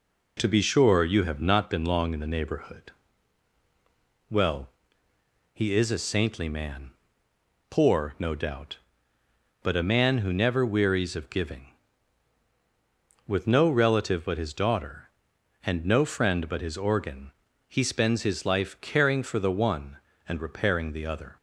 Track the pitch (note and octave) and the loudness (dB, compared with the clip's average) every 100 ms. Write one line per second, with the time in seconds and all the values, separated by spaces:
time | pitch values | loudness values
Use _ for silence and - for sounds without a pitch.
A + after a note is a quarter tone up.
0 | _ _ _ - G#2+ G#2+ F#2 D3 B2+ F2+ | _ _ _ -4 2 2 2 4 6 6
1 | E2+ G#2 E2+ D2 E2+ G#2 F#2+ F2 E2 F2 | 4 2 0 -2 2 2 0 -4 0 0
2 | E2+ D#2 D#2 D#2+ D#2 D#2+ - - - _ | 0 -4 -4 -4 -4 -8 -12 -20 -20 _
3 | _ _ _ _ _ _ _ _ _ _ | _ _ _ _ _ _ _ _ _ _
4 | _ _ _ G#2+ F2+ C#2+ C#2 _ _ _ | _ _ _ 2 2 0 -10 _ _ _
5 | _ _ _ _ _ - G#2+ G2+ A2+ G2 | _ _ _ _ _ -4 0 2 2 -2
6 | - G#2 A2 - D#2+ D2+ D2+ C#2 C#2 _ | 0 0 0 -2 -6 -4 -8 -10 -14 _
7 | _ _ _ _ _ _ _ - D3 F2 | _ _ _ _ _ _ _ 2 4 4
8 | D2 - E2+ D#2 D#2 C#2+ C#2+ - _ _ | 0 -4 -4 -2 -4 -6 -14 -18 _ _
9 | _ _ _ _ _ _ A2 F2 F2 A#2 | _ _ _ _ _ _ -2 0 2 2
10 | B2+ C3 G2 F2+ A#2+ B2 A#2+ G#2 G2 F#2+ | 2 0 0 0 0 0 0 2 2 2
11 | F2 E2+ D2+ F#2+ D#2+ C#2+ C2+ _ _ _ | -2 -6 -6 -6 -6 -10 -18 _ _ _
12 | _ _ _ _ _ _ _ _ _ _ | _ _ _ _ _ _ _ _ _ _
13 | _ _ - G2 - B2+ E3 B2 A#2 A2 | _ _ -4 -2 4 4 4 4 4 4
14 | - F2+ F2 E2 D#2+ - G#2 G#2+ D2+ - | 2 -2 -2 -4 -6 -2 -2 0 -4 -16
15 | - _ _ _ _ _ - F2 E2+ A#2 | -20 _ _ _ _ _ -4 -2 2 2
16 | D3+ - A2 F2 D#2+ E2+ E2+ D#2 G2+ G#2+ | 2 0 0 0 -2 -6 -6 -4 -2 -2
17 | - C2+ C#2 _ _ _ _ C3+ B2 - | -2 -12 -16 _ _ _ _ -2 -2 0
18 | A2+ A2+ A2 F2 G2 F#2+ F#2+ - - D3 | 2 2 0 -2 0 0 0 -8 -2 2
19 | C#3+ C3+ B2 A2+ F#2+ F#2+ A2+ D#2+ C#2+ C#2 | 2 0 -4 -2 0 0 0 -2 -8 -18
20 | _ _ - E2 D#2 - G#2+ F2 D#2+ D2+ | _ _ -8 -6 -6 -2 0 0 -2 -6
21 | D#2 D#2 D#2 - | -6 -8 -10 -18